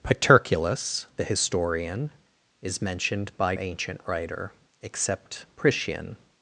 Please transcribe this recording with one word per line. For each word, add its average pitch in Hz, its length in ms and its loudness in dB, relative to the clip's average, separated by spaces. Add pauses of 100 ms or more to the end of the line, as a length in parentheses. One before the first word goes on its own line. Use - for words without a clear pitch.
Paterculus, - 1000 4 (120)
the - 60 -2
historian, 87 840 -2 (540)
is 92 180 -6
mentioned 101 560 -4
by 92 200 2
ancient 90 480 -6
writer 87 480 -4 (300)
except - 720 -6
Priscian. 92 600 0 (260)